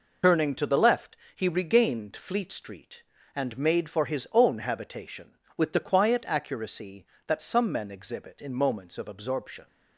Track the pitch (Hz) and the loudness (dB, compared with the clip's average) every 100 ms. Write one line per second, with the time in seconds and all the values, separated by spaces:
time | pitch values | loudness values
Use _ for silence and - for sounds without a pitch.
0 | _ _ 180 170 151 135 131 139 226 143 | _ _ 4 4 2 -2 0 4 6 4
1 | - - - - 185 165 165 233 208 117 | -4 -20 -20 -2 -2 0 2 2 2 -2
2 | 104 - - 202 180 - - 90 _ - | -8 -14 -6 -6 -4 -8 -8 -16 _ -20
3 | _ _ _ 139 127 110 151 170 160 165 | _ _ _ -6 -6 0 2 2 0 -2
4 | 143 147 - 226 233 110 113 113 - 110 | 0 -2 2 4 4 2 -4 -4 -6 -12
5 | - - 87 _ _ - 156 170 - 185 | -10 -14 -16 _ _ -2 0 0 2 2
6 | 214 240 - 156 - 123 110 - 101 98 | 4 0 0 -4 -2 -6 -4 -6 -8 -14
7 | _ _ - 156 - 233 233 131 104 98 | _ _ -4 -2 2 2 2 -2 -4 -8
8 | - 113 - - 143 127 139 110 90 - | -6 -8 -10 -12 -6 2 2 0 -6 -8
9 | 107 98 107 131 - - - _ _ | -6 -8 -4 -4 -6 -16 -18 _ _